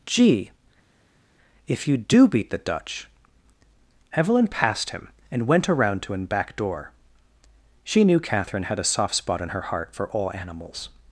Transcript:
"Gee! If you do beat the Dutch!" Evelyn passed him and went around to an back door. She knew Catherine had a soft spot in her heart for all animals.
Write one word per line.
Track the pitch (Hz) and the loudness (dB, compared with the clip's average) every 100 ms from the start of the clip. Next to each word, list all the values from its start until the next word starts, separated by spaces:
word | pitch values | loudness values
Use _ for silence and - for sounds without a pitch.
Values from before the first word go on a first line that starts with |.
"Gee! | - - 240 110 90 _ _ _ _ _ _ _ _ _ _ _ - | -2 6 6 6 -2 _ _ _ _ _ _ _ _ _ _ _ -6
If | 131 - | -4 -2
you | 135 | -2
do | 107 233 262 | 4 6 6
beat | 117 - | 4 -2
the | - | -6
Dutch!" | - 80 - - - _ _ _ _ _ _ _ _ _ _ | -4 -6 -8 -14 -16 _ _ _ _ _ _ _ _ _ _
Evelyn | - 165 247 214 | -2 0 2 2
passed | - 113 101 - | 0 -2 -2 -8
him | - - _ _ | -12 -16 _ _
and | 123 117 | -4 2
went | 170 175 | 2 2
around | 151 107 98 | 0 0 -2
to | - | -6
an | 95 92 | -6 -4
back | 101 - - | -4 -4 -6
door. | 101 82 71 _ _ _ _ _ _ _ _ _ | -6 -6 -12 _ _ _ _ _ _ _ _ _
She | - 214 | 0 4
knew | 208 170 | 6 4
Catherine | - 104 92 101 | 2 -2 -2 -6
had | 90 90 | -4 -4
a | |
soft | 90 - 101 | -2 -2 -2
spot | - - 87 | -2 -4 -4
in | 87 | -4
her | 95 | -8
heart | - 85 82 | -6 -6 -8
for | - 101 | -8 -6
all | 110 95 | -4 -4
animals. | 92 90 85 82 - - - - | -6 -12 -12 -14 -14 -16 -18 -20